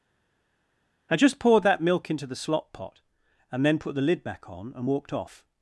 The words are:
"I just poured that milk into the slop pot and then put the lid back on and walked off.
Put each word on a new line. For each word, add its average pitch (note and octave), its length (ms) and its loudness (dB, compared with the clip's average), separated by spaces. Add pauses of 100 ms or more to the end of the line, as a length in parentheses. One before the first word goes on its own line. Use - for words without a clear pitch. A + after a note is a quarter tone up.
(1120)
"I E3 40 2
just C4 240 4
poured A3+ 240 4
that F#3+ 180 4
milk F3 300 0
into C#3+ 160 -6
the B2+ 80 -10
slop - 360 -6
pot - 280 -16 (500)
and C3 160 -2
then D3+ 140 2
put D3 160 -8
the C#3 60 -2
lid E3 200 0
back - 260 -12
on F#2+ 260 -14
and B2 140 -6
walked C#3 280 -4
off. - 340 -10 (140)